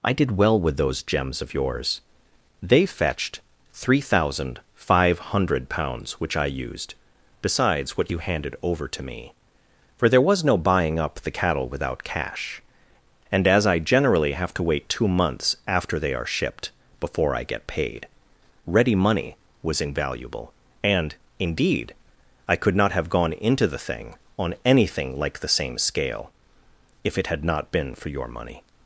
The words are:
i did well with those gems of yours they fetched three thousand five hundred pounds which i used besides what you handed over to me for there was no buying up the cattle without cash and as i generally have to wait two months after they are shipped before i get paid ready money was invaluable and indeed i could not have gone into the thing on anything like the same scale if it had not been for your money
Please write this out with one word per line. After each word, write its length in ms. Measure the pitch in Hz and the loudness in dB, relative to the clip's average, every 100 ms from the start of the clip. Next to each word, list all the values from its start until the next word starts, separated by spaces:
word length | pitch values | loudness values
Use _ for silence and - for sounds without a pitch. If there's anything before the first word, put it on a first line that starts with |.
i 100 | 104 | 0
did 240 | 135 131 98 | 2 2 4
well 220 | 104 110 | 4 6
with 180 | 82 69 | 2 2
those 260 | 69 67 | 0 0
gems 380 | - 73 65 64 | -4 -2 -2 -6
of 120 | 69 | -6
yours 480 | 71 65 62 - - _ _ _ _ _ _ | -2 -2 -2 -6 -6 _ _ _ _ _ _
they 240 | 92 139 | 2 4
fetched 540 | 190 - 76 - - - _ _ _ | 4 0 -2 0 -8 -10 _ _ _
three 280 | - - 135 | -6 2 2
thousand 580 | - 95 76 69 67 64 _ | 4 2 2 -2 -6 -8 _
five 440 | _ - 90 90 87 | _ 4 6 6 2
hundred 500 | - 101 90 67 65 | 0 0 2 0 -2
pounds 440 | - 73 60 - | -4 -4 -6 -10
which 220 | - 80 | -8 -4
i 120 | 80 71 | -2 -2
used 480 | 67 60 - - - _ _ _ _ | -4 -10 -10 -14 -16 _ _ _ _
besides 560 | 98 - 120 76 69 - | -2 2 2 0 -2 -4
what 120 | 85 | -2
you 80 | 82 | -2
handed 380 | 92 82 69 - | -4 -4 -6 -4
over 240 | 90 80 71 | -2 -2 -6
to 160 | - | -8
me 300 | 67 58 58 _ _ _ _ _ _ | -10 -12 -16 _ _ _ _ _ _
for 140 | _ 120 | _ 4
there 120 | 127 | 6
was 220 | 151 196 | 4 2
no 140 | 156 101 | 2 2
buying 400 | 85 92 80 80 | 4 4 2 0
up 220 | 76 - | -2 -4
the 100 | - | -8
cattle 400 | - 90 71 64 | -2 0 0 -4
without 340 | 69 67 64 | -4 -4 -6
cash 600 | - - - - - - _ _ _ _ _ _ _ | -8 -6 -6 -8 -12 -12 _ _ _ _ _ _ _
and 160 | 98 90 | 2 6
as 200 | 98 101 | 4 4
i 100 | 85 | 0
generally 540 | 80 127 139 90 73 | 2 2 4 2 2
have 240 | 73 90 | -2 -6
to 80 | - | -2
wait 260 | 85 73 - | 0 0 -2
two 180 | - 104 | -2 2
months 480 | 90 82 60 - - | 2 0 0 -6 -4
after 340 | - 90 - 80 | -2 -2 -2 -4
they 160 | 73 | -2
are 100 | 64 | -4
shipped 460 | - - 67 - - _ _ _ | -6 -4 -4 -6 -16 _ _ _
before 340 | - - 76 | -6 0 0
i 100 | 62 | -2
get 220 | 60 57 | -6 -8
paid 420 | - - 65 57 - _ _ _ _ _ - | -6 -4 -4 -6 -18 _ _ _ _ _ 0
ready 260 | 95 123 | 4 4
money 440 | 98 101 101 - - _ _ | 4 4 2 -4 -14 _ _
was 160 | 82 76 | -4 -2
invaluable 720 | 73 73 71 62 62 55 58 _ _ _ | -2 -2 -4 -6 -8 -12 -12 _ _ _
and 300 | 101 95 78 - _ _ | 0 2 0 -6 _ _
indeed 560 | 90 80 175 101 58 - _ _ _ _ - | -4 0 0 0 -4 -18 _ _ _ _ -2
i 60 | |
could 200 | 90 - | 2 2
not 160 | 92 101 | 4 2
have 180 | 87 82 | 2 0
gone 240 | 90 82 | 2 0
into 340 | - 110 131 104 | 0 0 2 0
the 100 | 69 | 0
thing 380 | - 58 55 - _ - | -8 -8 -10 -16 _ -6
on 160 | 87 - | -4 0
anything 540 | 123 135 98 - 67 67 | 4 6 4 0 -6 -4
like 220 | 73 - | -4 -4
the 60 | 78 | -2
same 300 | - 67 58 | -2 -2 -4
scale 540 | - - 67 52 55 _ _ _ _ _ _ _ | -2 -2 -4 -6 -12 _ _ _ _ _ _ _
if 160 | 98 98 | -4 -2
it 80 | - | -2
had 180 | 80 | -2
not 260 | 80 78 - | 0 -2 -2
been 220 | 85 69 | -4 -4
for 160 | - - | -8 -8
your 180 | 69 60 | -8 -8
money 360 | 58 58 58 _ _ | -10 -14 -16 _ _